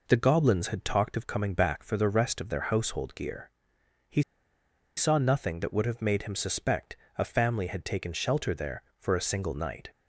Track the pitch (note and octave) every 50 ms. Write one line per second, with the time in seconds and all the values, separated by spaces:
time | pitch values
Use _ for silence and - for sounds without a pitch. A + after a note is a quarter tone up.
0 | _ - C3 A#2 - C3 D3+ E3 D#3 B2+ G2 F2+ E2+ - - F#2+ _ - - G2+
1 | G#2 - - A#2 - - - A2 G2+ G2+ F2+ F2+ F#2 D#2+ D2+ - - - A2 G2
2 | G#2+ G#2 G2 A2 A#2+ - - - - A#2 - C#2 - - A2+ A2 A#2 - - D2+
3 | C2+ C2 - - E2 - - - - - _ _ _ _ _ _ _ _ _ _
4 | _ _ - D3+ D3 _ _ _ _ _ _ _ _ _ _ _ _ _ _ -
5 | - D#3 D#3 D3+ C3 B2+ C#3 C#3+ - F#2+ E2 E2+ - - - G#2 G#2+ A#2+ A#2 -
6 | A2+ G#2+ G#2 G2+ - - G2+ - - F#2+ - - _ - A2+ D2+ _ _ - _
7 | _ _ _ - - - - - A#2 A#2 A#2+ A2 F#2 F2 - F2+ - - A2 F#2+
8 | - F2 E2 - - - C3 D#3 - - F2 - D#2 C#2+ B1+ - _ _ _ _
9 | - - F#2+ F2 - - - G2 F#2+ E2+ C2+ C#2+ E2 D2 G#1+ - - - _ _
10 | _